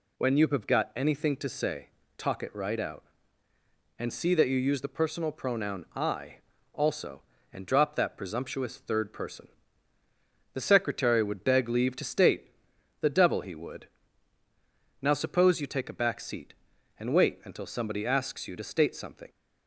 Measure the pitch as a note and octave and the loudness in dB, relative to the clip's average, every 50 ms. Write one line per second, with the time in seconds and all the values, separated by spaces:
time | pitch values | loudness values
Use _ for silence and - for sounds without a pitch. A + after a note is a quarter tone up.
0 | _ _ _ _ B2 C3 C3+ D3 D#3 B2+ C#3+ B2 - - C3 A2+ G#2 - _ A#2+ | _ _ _ _ 0 2 4 4 4 2 2 -4 2 2 2 2 2 0 _ -2
1 | C3+ D3+ D3 - - D3+ C#3+ - - C3 - - - G2 D#2+ C#2+ - _ _ _ | 0 0 0 0 -2 -2 -2 -2 -4 -8 -4 -2 -2 -2 -2 -4 -10 _ _ _
2 | _ _ _ - - C#3+ B2 - - - - G#2 G2 G2 A2+ A2 G2 D#2 D2+ - | _ _ _ -6 -4 -4 -2 -2 -6 -10 -6 -6 -4 -4 -2 -2 -4 -6 -8 -12
3 | _ _ _ _ _ _ _ _ _ _ _ _ _ _ _ _ _ _ _ _ | _ _ _ _ _ _ _ _ _ _ _ _ _ _ _ _ _ _ _ _
4 | A#2+ A#2+ - - - F3 F3+ D#3 D3 C3 C3+ C3 B2+ C3+ C#3+ C3 - - _ - | -6 -6 -4 -2 0 2 4 4 4 4 2 0 0 0 0 -2 -4 -8 _ -2
5 | D#3+ D3+ - E3+ E3 D#3 D3 - - C3 A#2+ A2+ G#2 G#2 G2 F#2+ D#2+ _ - C3 | -2 -2 -2 -4 -4 -4 -6 -4 -6 -4 -4 -2 -4 -4 -4 -6 -10 _ -6 -4
6 | D3 D#3+ A2+ D2 C#2+ D2 - - _ _ _ _ _ _ _ - D3 D#3 - - | -2 -2 -4 -4 -8 -14 -18 -20 _ _ _ _ _ _ _ 0 0 0 0 -2
7 | - D2 C#2 - _ _ _ _ _ _ - F#2+ F#2+ - C3 C#3 D3+ - - - | -10 -10 -12 -14 _ _ _ _ _ _ -12 -12 -2 2 4 4 4 2 2 -2
8 | A2 F#2+ - - G2+ F#2 G2 A#2+ C3+ - - C#3 C3 A2+ - - _ - A2 A2 | -2 -2 -2 -8 -8 -4 -4 -4 -4 -4 -4 -4 -4 -6 -6 -12 _ -2 -2 -2
9 | G#2+ G2+ - - F#2+ F2 - - - - _ _ _ _ _ _ _ _ _ _ | -2 -4 -6 -8 -8 -8 -8 -14 -18 -20 _ _ _ _ _ _ _ _ _ _
10 | _ _ _ _ _ _ _ _ _ _ _ C3 - - G3+ F#3+ G3 - C3+ - | _ _ _ _ _ _ _ _ _ _ _ -8 4 6 6 6 6 2 -2 2
11 | C3+ A#2+ A#2+ A2+ G#2+ G2+ G#2 F#2+ - C3 B2+ C3 B2 A2+ A#2 B2 B2 B2+ B2 - | 2 4 4 4 4 2 -2 0 2 4 4 4 2 2 2 2 2 2 0 -4
12 | D3 - - - F#3 D#3+ B2 - - _ _ _ _ _ _ _ _ _ _ _ | -10 -6 2 6 6 6 6 2 -6 _ _ _ _ _ _ _ _ _ _ _
13 | - D3 C3+ F#3 F#3 D#3+ A#2+ F#2 D#2 F#2+ E2+ D#2 E2 D#2 D2+ - - _ _ _ | -2 0 4 4 4 4 4 0 -4 -6 -10 -8 -10 -10 -10 -12 -14 _ _ _
14 | _ _ _ _ _ _ _ _ _ _ _ _ _ _ _ _ _ _ _ _ | _ _ _ _ _ _ _ _ _ _ _ _ _ _ _ _ _ _ _ _
15 | - C#3+ D3 - - - - F3+ F3+ F#3 E3+ - D3 - - C#3 B2+ - F#2+ - | 0 0 2 2 -2 -2 2 4 4 4 4 2 -4 -4 -4 -4 -4 -4 -4 -2
16 | A#2+ A#2 A2+ - - - - E2+ D2 - - _ _ _ _ _ _ _ _ _ | -2 -2 -2 -4 -8 -8 -8 -10 -10 -14 -20 _ _ _ _ _ _ _ _ _
17 | A2 A#2 C#3 F3+ F3+ G2 - - - G2 F#2+ - G2 - - B2 A2+ G#2+ G2+ G2+ | -4 0 4 4 4 4 0 -6 -16 -14 -10 -10 -10 -8 -6 -6 -4 -2 -4 -4
18 | G#2 A#2 C3 C3+ B2 - - - - - F2+ - G#2 - - - D#3 - - - | 0 0 0 0 0 -4 -10 -10 -12 -10 -10 -10 -10 -6 2 2 2 2 0 -8
19 | - D2+ - - - - _ _ _ _ _ _ _ | -12 -12 -12 -14 -18 -18 _ _ _ _ _ _ _